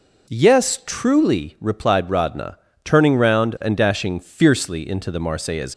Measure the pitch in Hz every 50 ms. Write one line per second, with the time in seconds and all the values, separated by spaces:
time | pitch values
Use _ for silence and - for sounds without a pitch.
0 | _ _ _ _ _ _ 110 113 139 214 262 262 - - - - _ - - -
1 | - 240 277 302 311 208 127 85 73 78 _ _ - 107 104 - - 117 101 95
2 | 90 90 95 90 82 76 - - 52 50 - _ _ _ _ _ _ - - 156
3 | 151 147 139 123 120 113 110 110 113 113 110 - - 113 107 95 110 101 98 -
4 | - 98 90 87 - - - - 165 156 127 - - - 87 80 76 - 95 95
5 | - 98 85 82 82 82 80 78 - - 82 78 67 65 -